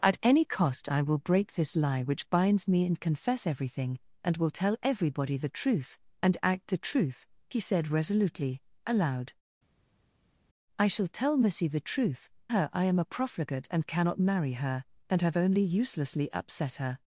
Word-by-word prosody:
"At 195 Hz, -1 st, +6 dB
any 280 Hz, +7 st, +7 dB
cost 150 Hz, -, +1 dB
I 140 Hz, +1 st, +2 dB
will 150 Hz, +1 st, +1 dB
break 185 Hz, +7 st, +1 dB
this 165 Hz, -2 st, +3 dB
lie 140 Hz, -5 st, +1 dB
which 140 Hz, +2 st, -3 dB
binds 195 Hz, +2 st, +3 dB
me 180 Hz, -1 st, +4 dB
and 175 Hz, -2 st, 0 dB
confess 185 Hz, -, -1 dB
everything, 130 Hz, -3 st, -3 dB, 0.2 s
and 170 Hz, -2 st, 0 dB
will 165 Hz, -1 st, +1 dB
tell 200 Hz, +7 st, 0 dB
everybody 150 Hz, -, 0 dB
the 140 Hz, +1 st, -3 dB
truth, 200 Hz, -, -2 dB, 0.3 s
and 185 Hz, -1 st, +4 dB
act 185 Hz, +1 st, 0 dB
the 185 Hz, -, 0 dB
truth," 160 Hz, -, -2 dB, 0.2 s
he 240 Hz, -, -2 dB
said 175 Hz, -6 st, +1 dB
resolutely, 155 Hz, -5 st, 0 dB, 0.2 s
aloud. 140 Hz, -, 0 dB, 1.5 s
"I 205 Hz, -, +5 dB
shall 200 Hz, -2 st, +1 dB
tell 285 Hz, -, 0 dB
Missy 200 Hz, -9 st, +3 dB
the 155 Hz, -1 st, -3 dB
truth, 220 Hz, -, -2 dB, 0.2 s
her 215 Hz, -5 st, +1 dB
I 180 Hz, -, 0 dB
am 185 Hz, -1 st, +3 dB
a 170 Hz, -, +2 dB
profligate 155 Hz, -, -5 dB
and 165 Hz, -3 st, -1 dB
cannot 175 Hz, +2 st, 0 dB
marry 185 Hz, -8 st, +1 dB
her, 130 Hz, 0 st, -4 dB, 0.2 s
and 185 Hz, -2 st, +3 dB
have 170 Hz, -1 st, +1 dB
only 190 Hz, +3 st, +4 dB
uselessly 170 Hz, -, 0 dB
upset 140 Hz, -6 st, -3 dB
her. 130 Hz, -1 st, -5 dB
170 Hz, 170 wpm, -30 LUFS, 140-195 Hz, 1.5 s, any